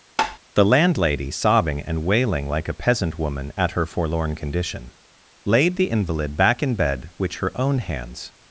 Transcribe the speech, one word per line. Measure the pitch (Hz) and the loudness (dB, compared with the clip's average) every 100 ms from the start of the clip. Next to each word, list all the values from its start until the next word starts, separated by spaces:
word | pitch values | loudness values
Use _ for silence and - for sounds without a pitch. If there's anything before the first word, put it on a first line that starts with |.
| _ - - - _ | _ -4 -4 -6 _
The | - 101 | 2 4
landlady, | 131 180 139 82 73 67 | 6 4 4 2 2 -2
sobbing | - 110 113 80 73 | 0 4 4 2 -2
and | - 80 | -2 -2
wailing | 80 110 127 78 71 | 2 2 2 0 0
like | 76 - | -2 -2
a | |
peasant | - - 123 85 80 | -2 0 2 0 -2
woman | 78 71 67 - | -4 -4 -6 -2
at | 90 | -2
her | - 80 | 0 -2
forlorn | - 80 82 80 80 | -2 -2 0 -2 -4
condition, | 76 85 87 - 62 _ _ _ _ _ 101 | -4 -4 -4 -8 -14 _ _ _ _ _ 2
laid | 117 165 180 | 4 2 0
the | 185 | 0
invalid | 110 85 78 73 76 | 0 0 -2 -2 2
back | 98 123 | 2 2
in | 135 107 | -2 0
bed | 76 65 60 - | 0 -2 -8 -4
which | 92 - | -4 -2
her | 90 - | -4 -2
own | 135 139 | 0 0
hands. | 101 69 58 64 - _ _ | -2 -6 -8 -12 -16 _ _